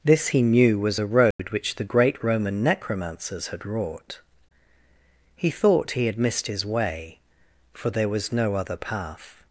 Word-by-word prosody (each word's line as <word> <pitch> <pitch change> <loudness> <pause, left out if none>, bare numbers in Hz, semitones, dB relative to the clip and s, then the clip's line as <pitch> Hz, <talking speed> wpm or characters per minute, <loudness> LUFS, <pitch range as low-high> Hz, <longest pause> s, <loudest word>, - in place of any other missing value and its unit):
This 155 0 +5
he 135 - +3
knew 120 -2 +5
was 105 +1 -1
a 105 - -1
road 110 -5 +3
which 105 - -3
the - - -5
great 120 +5 +3
Roman 105 -2 -1
necromancers 90 -9 -3
had - - -11
wrought, 105 -5 -7 1.1
he 170 - 0
thought 190 +3 +3
he 125 -2 0
had 115 -1 -2
missed 120 -1 0
his 100 -2 -4
way, 90 -8 -4 0.5
for - - -5
there 110 -2 -1
was 105 0 -3
no 115 -4 0
other 95 -2 -5
path. - - -9
110 Hz, 165 wpm, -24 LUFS, 100-120 Hz, 1.1 s, This